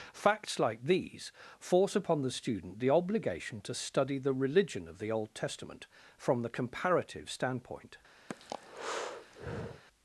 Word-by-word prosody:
Facts 210 +1 +2
like 115 +2 +1
these 185 +4 +1 0.3
force 190 +2 +4
upon 170 -8 +2
the 130 - 0
student 105 -7 -4
the 130 - +3
obligation 175 - +2
to 125 - -7
study 140 +2 0
the 135 0 +1
religion 135 - +2
of 80 0 -16
the 110 +1 -3
Old 110 0 -3
Testament - - -7 0.3
from 120 - +2
the 115 - -3
comparative 125 -1 0
standpoint. 125 -1 -5
130 Hz, 125 wpm, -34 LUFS, 115-175 Hz, 0.3 s, force